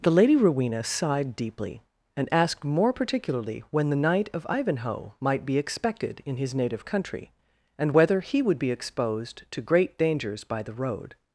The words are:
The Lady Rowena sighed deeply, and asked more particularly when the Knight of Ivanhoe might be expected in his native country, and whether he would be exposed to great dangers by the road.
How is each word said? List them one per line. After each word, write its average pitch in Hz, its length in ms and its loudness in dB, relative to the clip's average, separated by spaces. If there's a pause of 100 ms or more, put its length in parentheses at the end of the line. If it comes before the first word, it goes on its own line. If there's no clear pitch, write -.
The 175 60 4
Lady 214 260 6
Rowena 131 480 2
sighed 139 520 -2
deeply, 107 480 -6 (340)
and 139 140 -2
asked 165 320 2
more 165 280 2
particularly 123 800 -4
when 147 200 2
the 143 80 2
Knight 175 340 2
of 165 160 -6
Ivanhoe 120 720 -4
might 135 240 0
be 135 140 0
expected - 680 -4
in 135 120 -6
his 131 180 -4
native 120 300 -2
country, - 480 -6 (480)
and 147 160 2
whether 165 260 6
he 277 220 0
would 190 160 2
be 127 140 0
exposed 117 800 -4
to 123 100 -8
great 170 360 2
dangers 147 460 -2
by 110 180 -4
the 107 120 -10
road. 123 420 -6 (180)